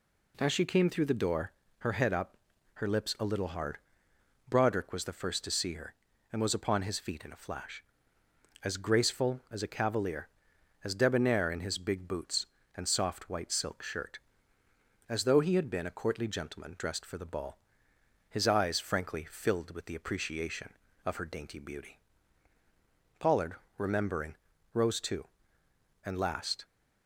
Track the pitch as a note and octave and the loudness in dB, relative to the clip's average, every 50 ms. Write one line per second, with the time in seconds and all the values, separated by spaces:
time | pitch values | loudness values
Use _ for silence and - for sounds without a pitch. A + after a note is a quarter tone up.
0 | _ _ _ _ _ _ _ - C#3 D3 - - F3+ - - F#3+ F3+ E3+ - - | _ _ _ _ _ _ _ 0 0 2 2 2 0 4 4 4 4 4 4 2
1 | D#3 C#3+ C3 G#2+ G2 F2 E2+ D#2+ F2+ - _ _ _ _ _ _ - A#2 G#2 G#2 | 2 2 2 2 4 2 2 2 0 -4 _ _ _ _ _ _ -2 -2 2 2
2 | B2+ A2+ F#2 F2 G2 - - _ _ _ _ _ _ _ _ - A2 G#2 G#2 G#2+ | 2 2 2 0 0 -4 -8 _ _ _ _ _ _ _ _ -4 -2 2 2 0
3 | - - - - A2 G2+ G#2+ G2+ F#2+ F2 E2+ E2+ D#2 C#2+ - - _ _ _ _ | 0 -2 -4 -2 0 0 0 0 -2 -2 -2 -4 -4 -4 -6 -8 _ _ _ _
4 | _ _ _ _ _ _ _ _ _ - A#2+ B2+ C3 B2 G2+ F#2 - - - F2+ | _ _ _ _ _ _ _ _ _ 4 6 6 6 6 6 2 -4 -2 -6 -6
5 | - - F2+ - - F#2 - - - - - - - F#2 D#2+ D#2+ C#2+ - _ _ | -6 -6 -8 -4 -4 -2 -2 -2 -4 -2 -2 -2 -2 -2 -4 -6 -10 -12 _ _
6 | _ _ _ _ _ _ - A2 A2 G#2+ - G2+ - - G#2 G2+ F#2+ F2+ - - | _ _ _ _ _ _ -2 0 0 2 0 0 2 2 2 2 2 -2 -4 -4
7 | - - E2+ D#2 - D2+ D2 - - - E2+ C#2 - - - - _ _ _ _ | -6 -8 -8 -8 -10 -16 -16 -14 -10 -8 -8 -8 -8 -12 -14 -16 _ _ _ _
8 | _ _ _ _ _ _ _ _ _ _ _ - - G2+ F#2 F#2+ G2 A2 A2 A2+ | _ _ _ _ _ _ _ _ _ _ _ -6 -4 -4 -4 -4 2 4 4 4
9 | A#2 - - - C3 B2+ B2+ B2+ _ _ A2+ G2+ G2+ - - - A2+ G#2+ G#2+ A2+ | 4 2 0 0 0 0 0 -4 _ _ -8 -8 -8 -8 -2 -2 -2 0 2 0
10 | G2 F#2 D#2+ D2 - _ _ _ _ _ _ _ _ _ _ _ - G2+ G2 G2 | 0 0 -4 -6 -8 _ _ _ _ _ _ _ _ _ _ _ -6 -6 2 4
11 | B2+ B2+ B2 B2 B2 B2+ A#2+ G#2 F2 E2 E2+ F2 F2+ G2+ F2+ F2+ F2+ G#2 G2 F#2 | 4 6 6 6 6 6 6 4 4 2 0 -2 -2 -4 -4 -2 0 0 -2 -2
12 | F2+ F2 F#2+ E2+ - - - - - _ _ _ _ _ _ - F#2 - - - | -2 -4 -4 -4 -4 -2 -4 -4 -4 _ _ _ _ _ _ -6 -2 0 0 2
13 | G2 F2+ - - - - F#2 E2+ E2+ - - - - - - _ - - - E2 | 2 0 -2 -6 -10 -6 -6 -6 -4 -2 -4 -2 -2 -4 -8 _ -10 -6 -6 -6
14 | - - - - _ _ _ _ _ _ _ _ _ _ _ _ _ _ _ _ | -6 -8 -12 -20 _ _ _ _ _ _ _ _ _ _ _ _ _ _ _ _
15 | _ - A#2 G#2+ G#2 B2+ C3+ D3 D3 F3+ F3+ F#3 E3 A#2 - F2+ E2+ F2 - - | _ -4 -2 0 4 6 6 6 6 6 2 2 2 0 -4 -4 -4 -4 -8 -2
16 | - A2+ A2+ - A2+ A2 F#2+ F#2+ E2 D#2 - - D#2 D2+ F2 - - E2 E2 - | 0 0 0 0 -2 -2 -2 -4 -6 -6 -10 -14 -14 -14 -10 -6 -4 -4 -4 -4
17 | - - - E2+ F2 E2 E2 D2+ C#2 C2+ - _ _ _ _ _ _ _ _ _ | -8 -8 -10 -10 -8 -6 -6 -6 -6 -6 -10 _ _ _ _ _ _ _ _ _
18 | _ _ _ _ _ _ - A2 G2 A2 G#2+ G#2+ F#2+ E2+ E2 - - - - F#2+ | _ _ _ _ _ _ -2 2 4 4 6 6 4 2 0 -2 -2 0 0 0
19 | F2+ - - D#2+ D#2 - - - - A2+ G2+ F2 D#2+ D#2+ F2 F2 - - E2+ E2 | 0 -2 -6 -8 -8 -10 -14 -2 0 2 2 2 -2 -8 -12 -12 -8 -8 -10 -8
20 | _ - G#2 F2+ - - E2 D#2 E2 D#2+ - - - - - _ _ _ _ _ | _ -4 -4 -4 -4 -4 -4 -4 -4 -4 -6 -8 -12 -14 -18 _ _ _ _ _
21 | _ F#2 F#2 - F2+ D#2+ - D#2+ D2 - - D2 C#2+ D2 C#2+ C#2+ - - - _ | _ -6 -4 -4 -6 -6 -6 -10 -10 -10 -12 -12 -10 -8 -10 -10 -10 -12 -20 _
22 | _ _ _ _ _ _ _ _ _ _ _ _ _ _ _ _ _ _ _ _ | _ _ _ _ _ _ _ _ _ _ _ _ _ _ _ _ _ _ _ _
23 | _ _ _ _ - E3 D#3 A2 E2+ E2 F#2 - _ _ _ - G2+ G2 G#2 G#2 | _ _ _ _ 2 4 4 4 2 -2 -6 -14 _ _ _ -2 0 2 2 2
24 | G#2 G2 F2+ D#2+ D2+ D#2 D#2+ _ _ _ _ _ _ _ _ A#2 A#2 A#2 A2+ - | 2 2 0 -2 -4 -4 -10 _ _ _ _ _ _ _ _ 2 4 4 2 0
25 | - - - D#2 - - _ _ _ _ _ _ _ _ _ _ _ _ _ _ | -2 -4 -4 -6 -6 -12 _ _ _ _ _ _ _ _ _ _ _ _ _ _
26 | _ G2 F#2+ F#2 F#2+ F2 D#2+ - - - - - - _ _ _ _ _ _ _ | _ -6 -2 0 0 0 0 -4 -4 -6 -6 -6 -8 _ _ _ _ _ _ _
27 | _ | _